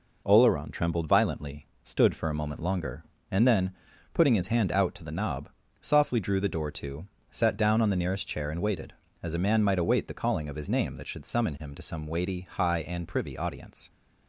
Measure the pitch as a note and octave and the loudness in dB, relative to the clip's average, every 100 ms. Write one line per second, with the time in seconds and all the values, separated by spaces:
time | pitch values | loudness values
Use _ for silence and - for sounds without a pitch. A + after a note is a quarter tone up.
0 | _ _ F2 G#2+ B2 D#2+ D#2+ - E2+ E2 | _ _ 6 8 8 4 -2 -2 0 0
1 | D#2+ G2 G#2 D2 C#2+ C#2+ - _ - - | 4 4 4 -2 -8 -10 -14 _ -8 2
2 | A2+ - D#2+ D2+ D2+ C#2+ F2 F#2+ C#2+ C#2 | 2 4 -2 -2 -4 -2 -2 -2 -4 -8
3 | - _ _ G2 B2+ G#2+ F#2 - - - | -14 _ _ 2 4 4 0 -6 -20 -20
4 | _ - D#3 G#2 F2 B2 G2+ G2 F#2 - | _ 2 4 4 2 0 2 2 0 -2
5 | D#2+ E2 G#2 C#2 - _ _ _ - D3 | -8 -4 -4 -4 -8 _ _ _ 2 2
6 | D3 A#2+ F#2+ G2 F#2+ E2 D2+ - C#2+ C#2 | 2 -2 0 0 0 -2 -4 -6 -8 -8
7 | F#2+ _ _ - A2+ F#2+ G#2+ A2 G#2+ F#2 | -12 _ _ 0 0 2 2 4 2 2
8 | F2 F#2+ - - D2+ E2 G#2 F#2 C#2 - | 0 -2 -4 -4 -4 -2 -2 -2 -6 -16
9 | _ _ E2+ E2 G2 A2 G2+ F#2+ F2 A#2+ | _ _ -4 0 2 2 2 2 2 0
10 | - - A#2+ F#2 D2+ D2 D#2 B2+ D#2+ C2+ | -2 -4 -2 -2 -4 -6 -2 -2 -2 -6
11 | D2 - - A#2+ A2 C#2 D2 C#2+ - D#2+ | -8 -8 -2 0 -2 -4 -8 -6 -6 -4
12 | D#2 E2 F2+ F#2 F2+ - F2+ E2+ D#2 F2 | -2 -2 -2 -4 -8 -2 -2 -2 -4 -6
13 | E2+ C3+ D#2+ C2 E2 C2+ - - - _ | -4 -4 -4 -4 -6 -6 -14 -16 -18 _
14 | _ _ | _ _